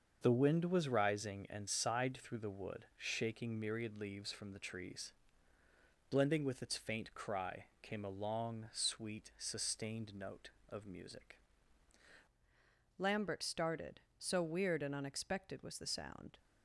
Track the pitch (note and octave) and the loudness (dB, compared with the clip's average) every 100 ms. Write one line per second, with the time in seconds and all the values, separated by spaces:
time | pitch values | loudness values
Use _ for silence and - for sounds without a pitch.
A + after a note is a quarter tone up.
0 | _ _ B2+ A#2+ C#3+ E3 F3 F3+ D3 A#2 | _ _ 6 8 8 6 4 2 4 6
1 | G2+ G#2 G#2+ G2 F#2+ G#2 G2 - A#2+ A#2 | 6 4 -2 -6 -6 -6 -2 0 2 2
2 | C3 C3 - A#2 G#2+ G2 F2+ - - - | 2 -2 -6 -4 -4 -4 -6 -6 -10 -10
3 | - - A2+ A2+ A#2+ A2 G#2+ A2+ A#2 G#2 | -4 0 0 0 -4 -2 0 0 -2 -4
4 | G#2 G2+ G#2 - G#2 G2 - F#2 F#2+ - | -6 -4 -8 -8 -10 -8 -8 -6 -6 -8
5 | - - - _ _ - - - - _ | -10 -12 -20 _ _ -20 -20 -20 -20 _
6 | _ C3+ C#3+ D#3 C#3 B2 A#2 - - A2+ | _ 4 6 6 2 0 -4 -4 -2 -2
7 | G2+ - - G2 F#2 - - _ - G#2+ | -4 -8 -2 -2 -2 -6 -14 _ -8 -4
8 | G2+ G2 G#2 A2+ A#2 A2+ A2+ - - - | -4 -2 0 0 0 -4 -8 -2 -2 -2
9 | A2 G#2+ - - - G#2+ - - A2 A2+ | -6 -6 -12 -10 -6 -4 -4 -2 -4 -4
10 | G#2 G2+ G2 G2 - - - A2 G#2 F2 | -6 -6 -8 -8 -16 -20 -10 -10 -8 -10
11 | F2+ - - - _ _ _ - _ - | -10 -14 -16 -20 _ _ _ -20 _ -20
12 | - - - _ _ _ - _ _ - | -20 -20 -20 _ _ _ -20 _ _ 0
13 | F#3+ G#3 F#3 D3+ - - E3 D#3+ E2+ - | 4 4 2 -2 -2 2 2 0 -4 -12
14 | _ _ - F3+ E3 E3+ G3 D#3+ C#3+ C#3+ | _ _ 0 2 2 2 4 4 2 -2
15 | C#3 - - F#3+ - C3 - - - - | -2 -4 -2 -4 -4 -10 -8 -8 -4 -4
16 | C#2+ - - - _ _ | -4 -10 -14 -16 _ _